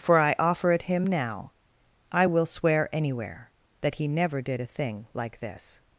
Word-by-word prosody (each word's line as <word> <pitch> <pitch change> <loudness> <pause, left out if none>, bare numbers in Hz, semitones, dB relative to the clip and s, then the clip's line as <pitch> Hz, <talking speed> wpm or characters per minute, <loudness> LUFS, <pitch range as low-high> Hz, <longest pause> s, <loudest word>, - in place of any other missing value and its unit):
For 170 -1 +6
I 150 -2 +5
offer 175 +1 +3
it 170 +2 0
him 180 +1 +1
now. 130 - -2 0.6
I 180 +1 +4
will 165 -2 +4
swear 155 -1 +3
anywhere 125 - -4 0.3
that 145 - 0
he 150 -2 -3
never 150 -2 0
did 125 -1 -4
a 125 - -6
thing 115 -5 -6
like 115 -2 -7
this." - - -8
155 Hz, 180 wpm, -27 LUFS, 125-170 Hz, 0.6 s, For